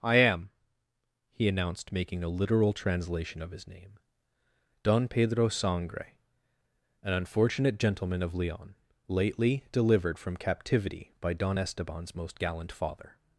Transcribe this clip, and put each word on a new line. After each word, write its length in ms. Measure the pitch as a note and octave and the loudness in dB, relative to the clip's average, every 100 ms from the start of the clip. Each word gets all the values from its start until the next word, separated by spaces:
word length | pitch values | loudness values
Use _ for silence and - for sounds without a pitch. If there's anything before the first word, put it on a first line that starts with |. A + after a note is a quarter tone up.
"I 120 | A2+ | 6
am," 340 | A#2+ A#2+ F2+ F#2+ _ _ _ _ _ _ _ _ | 6 6 4 -6 _ _ _ _ _ _ _ _
he 180 | - G#2+ | 0 0
announced, 440 | F#2+ F2 - - | 2 -2 -4 -6
making 320 | F#2+ F2+ F2 | -4 -4 -4
a 60 | E2+ | -4
literal 440 | F2 G2 A2+ G#2 | -2 2 4 4
translation 680 | G2+ G2 F2 E2+ E2+ E2 - | 2 -2 -2 -2 -4 -6 -8
of 100 | E2+ | -10
his 160 | - - | -12 -16
name, 320 | F2+ F#2+ G#2 _ _ _ _ _ _ _ _ | -18 -20 -20 _ _ _ _ _ _ _ _
"Don 260 | G#2+ A2+ B2 | 2 2 2
Pedro 400 | A#2+ A#2 A2+ A2+ | 2 2 4 2
Sangre, 720 | - F#2+ F2 F2 - - _ _ _ _ _ _ _ _ _ | 2 0 0 -4 -8 -12 _ _ _ _ _ _ _ _ _
an 100 | G2 | -2
unfortunate 680 | F#2 F2+ G#2+ A#2 - C3+ G#2+ | -2 0 2 2 2 0 2
gentleman 440 | G#2+ G2 F2+ F2+ | 0 0 -2 -2
of 120 | F2+ | -2
Leon, 400 | F2+ F2 E2 - - _ _ - | -2 -4 -4 -14 -20 _ _ -2
lately 560 | F#2 G2+ - A#2+ C#3 _ | 0 0 2 0 0 _
delivered 460 | B2+ A2+ G#2+ F2 E2 | 0 4 4 4 -4
from 180 | - F2+ | -8 -4
captivity 760 | - F2+ - B2+ G2 F2+ - _ | -4 -4 0 0 0 -8 -14 _
by 120 | F2 | -4
Don 260 | E2+ F#2+ F#2+ | -2 0 0
Esteban's 560 | F#2 - E2+ E2+ F2 | -4 -6 -8 -8 -10
most 260 | F2 E2 - | -10 -10 -6
gallant 340 | F2 E2 D#2+ | -6 -6 -10
father." 460 | - D#2 - - _ _ | -6 -6 -6 -18 _ _